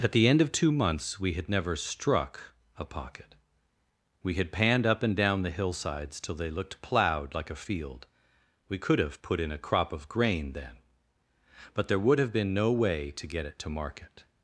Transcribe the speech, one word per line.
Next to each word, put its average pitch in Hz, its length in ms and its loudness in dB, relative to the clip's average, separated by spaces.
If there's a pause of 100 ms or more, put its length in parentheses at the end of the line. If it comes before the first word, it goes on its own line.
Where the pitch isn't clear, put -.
At 113 100 2
the 113 140 8
end 151 140 8
of 147 100 4
two 160 200 4
months 95 480 0
we 92 140 0
had 85 140 -4
never 87 280 0
"struck" - 800 -2 (200)
a - 80 -8
pocket. - 520 -12 (880)
We 92 100 0
had 87 180 -2
panned 113 360 4
up 110 160 2
and 110 120 2
down 98 280 2
the 87 100 -2
hillsides 85 680 -4
till - 140 -8
they 82 160 -4
looked 87 320 -8
plowed 80 540 0
like 80 160 -6
a 78 100 -10
field; 73 460 -8 (640)
we 98 80 -4
could 151 220 2
have 73 220 -4
put 85 200 -2
in 78 100 -4
a 76 60 -8
crop 90 340 0
of 76 160 -10
grain, 87 460 0
then, 69 240 -12 (960)
but - 160 -2
there 101 100 4
would 131 180 4
have 131 140 0
been 101 220 0
no 107 180 2
way 85 400 0
to 76 220 -12
get 80 120 -4
it - 140 -14
to - 100 -8
market. - 540 -8 (200)